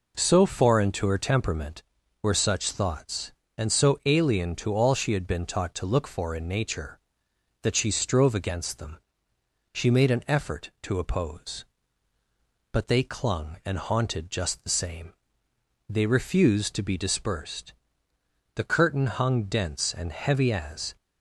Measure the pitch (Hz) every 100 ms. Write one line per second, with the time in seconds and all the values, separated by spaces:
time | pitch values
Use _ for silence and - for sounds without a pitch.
0 | _ - - 175 196 - 123 113 101 -
1 | 98 98 - 131 110 80 76 80 _ _
2 | _ _ 107 98 - 92 - - 98 76
3 | - - - _ _ - 110 - 143 139
4 | 139 156 160 101 87 87 - 104 123 135
5 | - 101 90 87 87 98 87 - 92 131
6 | - - 85 82 82 101 113 - 76 -
7 | _ _ _ _ _ _ 113 - 110 -
8 | - 127 135 104 - 87 - - 76 80
9 | _ _ _ _ _ _ _ - 123 123
10 | 135 120 - 147 - 73 - _ - 92
11 | 85 95 80 80 - - - _ _ _
12 | _ _ _ _ _ _ _ 113 - 120
13 | - - 120 85 76 82 - 92 - 110
14 | 117 90 82 - 87 - - - 87 82
15 | 85 _ _ _ _ _ _ _ - 104
16 | 107 123 - 185 165 104 104 - 98 92
17 | 95 - - 85 - - - _ _ _
18 | _ _ _ _ _ - - - 165 139
19 | 135 - 131 123 101 113 87 73 - -
20 | 85 - - 139 131 101 73 - - -
21 | _ _